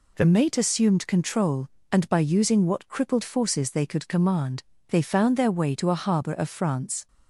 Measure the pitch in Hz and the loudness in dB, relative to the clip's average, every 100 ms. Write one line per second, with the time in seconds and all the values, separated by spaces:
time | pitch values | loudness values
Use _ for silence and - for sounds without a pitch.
0 | _ - 170 185 311 - 214 - 220 190 | _ 2 4 6 4 0 -2 2 2 2
1 | - 180 160 226 185 135 139 - _ 190 | 2 -2 0 -2 0 -2 -6 -16 _ 0
2 | 170 175 147 185 214 220 170 190 - - | 2 0 2 2 2 2 2 -2 -6 -6
3 | 262 247 - 254 233 - 135 156 147 160 | -2 -2 -2 -4 -2 -2 -2 -4 -4 -4
4 | - 175 180 185 131 127 _ - _ 175 | -2 0 0 0 -4 -6 _ -20 _ -2
5 | 147 196 233 254 240 175 151 139 175 170 | 0 0 2 2 0 0 -2 -2 -2 -2
6 | 196 165 147 - 170 - 175 131 185 - | -2 -2 -2 -6 -6 -4 -4 -4 -6 -10
7 | - _ | -12 _